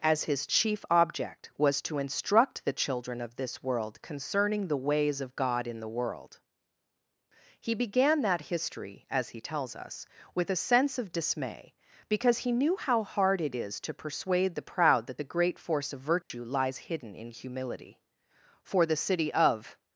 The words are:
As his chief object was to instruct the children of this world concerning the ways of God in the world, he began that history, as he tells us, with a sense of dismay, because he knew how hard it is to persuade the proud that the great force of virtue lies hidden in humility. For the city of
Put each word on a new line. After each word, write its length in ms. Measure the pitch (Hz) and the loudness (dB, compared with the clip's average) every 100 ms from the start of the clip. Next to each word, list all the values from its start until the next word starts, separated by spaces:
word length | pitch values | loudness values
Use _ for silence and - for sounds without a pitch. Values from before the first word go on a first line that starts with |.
As 220 | 160 156 | 4 2
his 240 | - 139 - | 0 -2 0
chief 360 | - 220 214 - | 0 0 -2 4
object 600 | 170 170 - 104 - - - | 4 4 0 -6 -8 -20 2
was 240 | 143 139 | 4 4
to 180 | - 147 | -4 -4
instruct 640 | 139 - - 208 269 - | -4 -6 4 4 4 0
the 100 | - | -4
children 460 | 135 - 127 127 120 | -2 -2 -2 -4 -6
of 160 | 120 | -6
this 260 | 120 131 - | -4 -6 -4
world 400 | 131 120 110 - | -2 0 -2 -8
concerning 680 | - 143 - 202 208 208 185 | -10 -10 -2 0 2 0 0
the 80 | 143 | 0
ways 420 | 135 151 147 139 | 2 2 2 0
of 160 | 131 | -6
God 320 | - 131 123 120 | -2 0 0 -2
in 140 | 113 | -6
the 80 | 110 | -6
world, 500 | 113 123 78 69 - _ _ _ _ _ _ _ _ _ _ - _ | -2 -2 -4 -12 -20 _ _ _ _ _ _ _ _ _ _ -20 _
he 160 | - | -4
began 460 | 214 226 247 277 311 | -2 0 2 4 4
that 220 | 226 175 | 2 0
history, 600 | - 170 - - 101 101 _ | 0 -4 -4 -8 -10 -12 _
as 220 | 131 120 | -4 -2
he 100 | 113 | -10
tells 340 | - 156 127 | -6 -6 -4
us, 300 | - - - - - - | -8 -12 -14 -16 -20 -6
with 160 | - 175 | -4 -2
a 60 | |
sense 420 | 185 - 247 277 - | -2 2 2 4 -2
of 140 | 196 | -4
dismay, 600 | 170 - - 127 69 - _ _ - _ | -4 -4 -4 -4 -6 -16 _ _ -20 _
because 320 | 214 247 233 | 2 2 2
he 140 | 247 | 0
knew 240 | 240 294 381 | 2 2 0
how 260 | - 233 | 2 0
hard 380 | 202 - 190 190 | 0 2 2 2
it 120 | 151 | 0
is 280 | 123 104 - | -2 -6 -6
to 120 | - | -8
persuade 600 | 143 151 - 185 180 185 | -8 -8 -8 0 2 2
the 60 | 165 | -2
proud 460 | - - 170 127 120 | -6 4 6 6 2
that 120 | 127 | -8
the 60 | |
great 360 | 135 170 175 175 | -4 0 0 0
force 360 | - 151 139 | -2 -2 -2
of 60 | 131 | -8
virtue 440 | 135 175 _ 123 | 0 0 _ -10
lies 320 | 120 135 131 135 | -4 0 -2 -4
hidden 380 | - 165 120 | -8 -8 -8
in 160 | 82 117 | -12 -12
humility. 720 | 107 131 127 131 101 - - _ _ _ _ _ _ | -12 -10 -6 -6 -8 -10 -20 _ _ _ _ _ _
For 200 | - 185 | -2 2
the 120 | 165 156 | 4 2
city 360 | - 180 151 | 0 0 0
of 460 | 147 156 113 110 - _ | 4 4 4 -6 -20 _